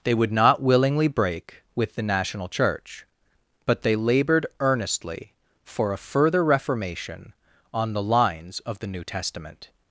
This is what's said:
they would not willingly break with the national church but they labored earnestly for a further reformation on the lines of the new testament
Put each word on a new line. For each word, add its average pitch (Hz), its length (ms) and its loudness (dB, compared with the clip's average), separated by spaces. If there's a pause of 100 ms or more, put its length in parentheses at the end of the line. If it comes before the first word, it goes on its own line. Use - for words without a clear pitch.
they 120 100 0
would 113 180 2
not 113 300 4
willingly 135 460 4
break 92 560 -2 (120)
with 113 200 -2
the 113 80 -4
national 98 440 -2
church - 580 -2 (600)
but - 180 0
they 113 120 4
labored 139 500 2 (140)
earnestly 120 760 -2 (300)
for - 280 -2
a 98 60 -4
further 160 460 0
reformation 107 920 -2 (400)
on 110 200 -2
the 101 100 -2
lines 98 580 0
of 110 180 -8
the - 80 -8
new 95 160 -6
testament 85 680 -10 (180)